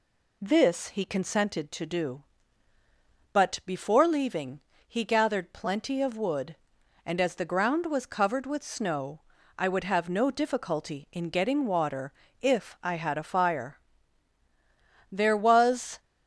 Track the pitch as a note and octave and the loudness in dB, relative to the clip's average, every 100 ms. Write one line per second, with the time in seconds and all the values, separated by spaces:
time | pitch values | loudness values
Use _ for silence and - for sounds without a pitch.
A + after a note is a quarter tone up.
0 | _ _ _ _ G3 D#4+ A3 E3+ - - | _ _ _ _ 2 6 6 2 -8 -6
1 | F#3+ F#3+ F#3 G#3+ G#3 E3+ D3+ - D#3 F3 | -4 -4 -2 0 0 -4 -8 -10 -6 -4
2 | D3 C3+ _ _ _ _ _ _ _ _ | -4 -6 _ _ _ _ _ _ _ _
3 | _ _ _ G3+ F#3 - - F#3 - A3 | _ _ _ 4 4 0 -8 -8 2 4
4 | E4+ D4+ C4 E3 C3 C#3+ _ _ _ A#3 | 4 2 -2 -4 -8 -14 _ _ _ -6
5 | G#3+ A3 A3 G#3 E3+ - - G#3 - C4+ | 0 2 2 0 -6 -8 -4 -4 -4 -2
6 | C4+ A3 G#3 C#3+ C3+ D#3 _ _ _ _ | -2 -2 -2 -2 -6 -14 _ _ _ _
7 | - F3 F3+ - E3 F3+ G#3+ D#4 E4+ C#4+ | -6 -2 -2 -2 -4 0 0 0 -2 -4
8 | - - G3 B3+ C4 D4 - - G3+ D3 | -4 0 0 0 -4 -8 -8 -6 -4 -4
9 | C3+ D#3 _ _ _ - F#3 F#3 F3+ F#3 | -6 -12 _ _ _ -4 -2 -2 0 -2
10 | E3+ F#3 C4+ C4+ D4+ - - D3+ - C#3+ | 0 0 0 0 -2 -2 -2 -4 -4 -12
11 | - F3 E3+ F3 G3 C#4+ B3+ F3 D3 C3+ | -10 -8 -2 0 0 0 0 0 0 -4
12 | C3+ _ _ _ C4 A#3 - - F3+ E3+ | -8 _ _ _ 2 2 0 -10 -6 -4
13 | D#3+ D3 D#3 F#3 F3+ D#3 B2 - _ _ | -2 -4 -2 2 2 0 -6 -12 _ _
14 | _ _ _ _ _ _ _ _ _ _ | _ _ _ _ _ _ _ _ _ _
15 | _ F#3+ G#3+ G#3+ A3 A#3 A#3+ B3 - - | _ 0 2 4 6 8 6 2 -6 -16
16 | _ _ | _ _